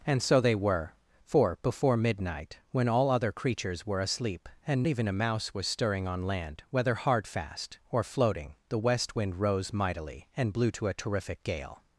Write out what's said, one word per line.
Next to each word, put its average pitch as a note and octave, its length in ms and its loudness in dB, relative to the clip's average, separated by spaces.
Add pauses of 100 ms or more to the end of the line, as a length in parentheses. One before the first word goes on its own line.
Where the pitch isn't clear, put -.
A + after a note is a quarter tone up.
And C3+ 160 2
so C#3 200 6
they A#2 140 4
were; F#2+ 380 0 (300)
for, G#2 380 4
before B2+ 340 2
midnight, G2 640 -2 (120)
when B2 180 2
all B2+ 200 4
other B2 220 2
creatures G2 560 -4
were F#2+ 140 0
asleep, F#2+ 480 -4 (180)
and C3 200 2
even A#2+ 200 0
a G2 60 0
mouse A2 420 -2
was F#2+ 120 -4
stirring F#2+ 420 -2
on F2+ 160 -4
land, F2 460 -4
whether B2 240 0
hard A#2 320 0
fast, - 520 -10 (120)
or A#2 120 0
floating, F2+ 540 0 (120)
the A#2 100 -2
west A#2+ 360 0
wind G2 220 -2
rose G2 360 0
mightily E2 540 -4 (100)
and A#2 160 0
blew A#2 200 2
to G#2+ 160 -2
a F2+ 60 -2
terrific G2 500 -4
gale. D2+ 400 -6 (140)